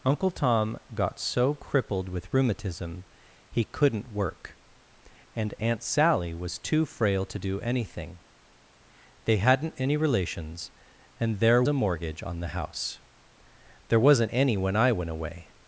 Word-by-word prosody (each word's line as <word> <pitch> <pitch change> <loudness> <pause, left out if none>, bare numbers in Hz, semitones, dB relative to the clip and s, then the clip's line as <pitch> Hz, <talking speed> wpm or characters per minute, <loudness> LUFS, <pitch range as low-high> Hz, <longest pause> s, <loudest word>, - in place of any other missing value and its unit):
Uncle 150 +9 +2
Tom 115 -8 +1 0.2
got - - -1
so 125 +4 +2
crippled 105 -10 -2
with 90 +1 -8
rheumatism 95 -9 -1 0.5
he 115 - +1
couldn't 120 -2 0
work 100 -5 -5 0.8
and 110 -3 -3
Aunt 115 0 0
Sally 145 - +2
was 90 +1 -6
too 155 - +1
frail 100 -8 0
to 100 - -7
do 95 +1 -3
anything. 110 -8 -4 1.1
They 110 -1 +3
hadn't 130 - +3
any 130 +3 +1
relations 90 - -2 0.5
and 115 -3 -1
there 120 +3 +6
a 145 - +3
mortgage 85 - -2
on 85 - -6
the 85 -3 -6
house." - - -4 0.9
"There 115 - +5
wasn't 120 -4 +6
any 130 -2 +3
when 95 0 0
I 120 +3 +5
went 90 -4 -4
away." 80 +2 -8
110 Hz, 140 wpm, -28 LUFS, 90-130 Hz, 1.1 s, there